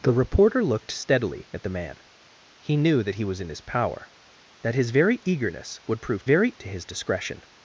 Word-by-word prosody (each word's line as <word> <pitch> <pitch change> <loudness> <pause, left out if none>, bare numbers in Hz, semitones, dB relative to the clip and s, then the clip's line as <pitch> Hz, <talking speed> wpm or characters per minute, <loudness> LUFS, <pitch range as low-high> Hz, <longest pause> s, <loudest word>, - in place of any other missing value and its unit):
The 130 - +5
reporter 200 - +5
looked 110 - -1
steadily - - 0
at - - -9
the 105 - -5
man. 90 -2 -7 0.6
He 150 - -1
knew 150 -4 +4
that 100 -2 -4
he 110 - -4
was 95 -2 -4
in 90 -4 -8
his 75 - -10
power, - - -3 0.5
that 115 - 0
his 130 -2 +1
very 170 - +4
eagerness 170 -12 -3
would 110 0 -3
prove 100 - -4
very 180 - +4
to - - -13
his 95 -3 -9
discretion. - - -5
120 Hz, 195 wpm, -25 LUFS, 100-155 Hz, 0.6 s, The